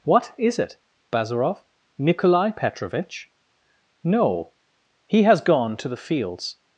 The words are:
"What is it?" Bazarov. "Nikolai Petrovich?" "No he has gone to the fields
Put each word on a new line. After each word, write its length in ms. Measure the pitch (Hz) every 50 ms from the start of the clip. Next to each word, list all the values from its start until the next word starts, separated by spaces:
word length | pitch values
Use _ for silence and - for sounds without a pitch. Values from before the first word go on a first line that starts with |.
| _
"What 280 | 143 180 240 - - -
is 220 | - 233 233 240
it?" 200 | - - - - _ _ _ _ _ _ _
Bazarov. 520 | - 113 113 110 120 120 127 156 202 - _ _ _ _ _ _ _
"Nikolai 540 | - 139 160 175 - - 180 180 175 190 220
Petrovich?" 840 | 214 - - 107 - - 107 90 - 135 185 _ - - - _ _ _ _ _ _ _ _ _ _ _ _ _ _ _ -
"No 480 | 165 196 240 208 120 92 85 82 - _ _ _ _ _ _ _ _ _ _ _
he 160 | _ - 220
has 180 | 202 214 214 156
gone 360 | - - 165 135 120 113 110
to 120 | - - 131
the 80 | 123
fields 600 | - - - 165 143 107 90 90 - - - - _ _ _ _